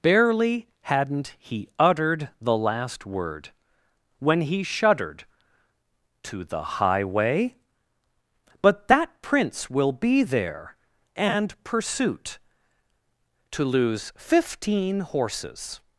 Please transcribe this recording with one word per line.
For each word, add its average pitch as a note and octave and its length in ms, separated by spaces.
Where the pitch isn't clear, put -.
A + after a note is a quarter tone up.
Barely A3+ 640
hadn't C#3 560
he - 400
uttered D#3+ 520
the A#2 160
last A2 480
word F2 460
when D#3 220
he F3 220
shuddered, B2 640
"To F#2 200
the D#2 200
highway? G2+ 960
But G3+ 260
that D4 340
prince - 480
will C#3 220
be B3 320
there, F#2 540
and G#3 480
pursuit. - 760
To D3 140
lose B2 520
fifteen G3+ 840
horses!" - 800